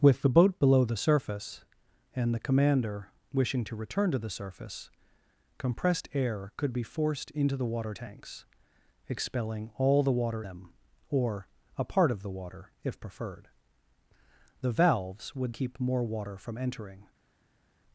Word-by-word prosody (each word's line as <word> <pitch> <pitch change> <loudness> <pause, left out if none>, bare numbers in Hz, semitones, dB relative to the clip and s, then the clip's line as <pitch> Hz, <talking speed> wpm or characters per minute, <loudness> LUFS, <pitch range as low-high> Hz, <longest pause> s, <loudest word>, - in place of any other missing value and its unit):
With 140 -2 +8
the 140 - +6
boat 180 +7 +7
below 135 -2 +7
the 115 -2 -1
surface, 105 -7 0 0.5
and 120 -2 +1
the 115 - -1
commander 130 -7 +2 0.2
wishing 130 -2 +1
to 115 - -7
return 115 - 0
to 135 - +1
the 110 -3 -6
surface, 95 -2 -8 0.7
compressed 165 +8 0
air 110 -7 -1
could 140 -4 -1
be 125 - -1
forced 155 +4 -2
into 140 -2 +1
the 130 -2 -1
water 115 -2 -3
tanks, 105 -1 -11 0.6
expelling 110 -2 -3
all 140 +2 +5
the 135 - +4
water 115 -3 -1
them, 90 -3 -11 0.4
or 115 -8 0 0.3
a - - 0
part 180 -8 +4
of 100 -5 -3
the 100 - -6
water, 95 -1 -10
if - - -3
preferred. - - -10 1.1
The 125 -2 +1
valves 110 - +2
would 130 -3 -3
keep 125 +1 -5
more 125 -1 +1
water 105 -3 -5
from 110 +3 -9
entering. 105 -6 -6
120 Hz, 150 wpm, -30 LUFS, 105-135 Hz, 1.1 s, With